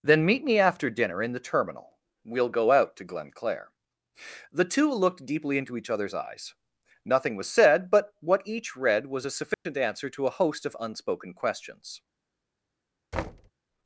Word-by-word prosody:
"Then 155 Hz, +1 st, +6 dB
meet 225 Hz, -, +4 dB
me 235 Hz, -7 st, +3 dB
after 185 Hz, -4 st, +4 dB
dinner 120 Hz, -, -1 dB
in 115 Hz, +2 st, -2 dB
the 125 Hz, -, -6 dB
Terminal. -, -, -4 dB, 0.3 s
We'll 120 Hz, +1 st, 0 dB
go 115 Hz, -1 st, +3 dB
out -, -, +5 dB
to -, -, -15 dB
Glenclair." -, -, -7 dB, 0.8 s
The 180 Hz, -, +2 dB
two 285 Hz, +11 st, +2 dB
looked 185 Hz, -7 st, 0 dB
deeply 145 Hz, -2 st, -1 dB
into 125 Hz, -3 st, -7 dB
each 115 Hz, -, -9 dB
other's 100 Hz, -2 st, -3 dB
eyes. -, -, -9 dB, 0.5 s
Nothing 130 Hz, -3 st, +1 dB
was 95 Hz, -, -7 dB
said, 180 Hz, +1 st, +6 dB
but 210 Hz, 0 st, +5 dB
what 190 Hz, +3 st, +2 dB
each 220 Hz, +3 st, -7 dB
read 125 Hz, -3 st, +2 dB
was 135 Hz, 0 st, -6 dB
a -, -, -4 dB
sufficient 155 Hz, +2 st, -6 dB
answer 140 Hz, +1 st, -2 dB
to 135 Hz, 0 st, -4 dB
a 130 Hz, -, -2 dB
host 170 Hz, -6 st, 0 dB
of 145 Hz, -, -5 dB
unspoken 115 Hz, -1 st, -7 dB
questions. -, -, -7 dB
150 Hz, 165 wpm, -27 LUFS, 125-185 Hz, 0.8 s, Then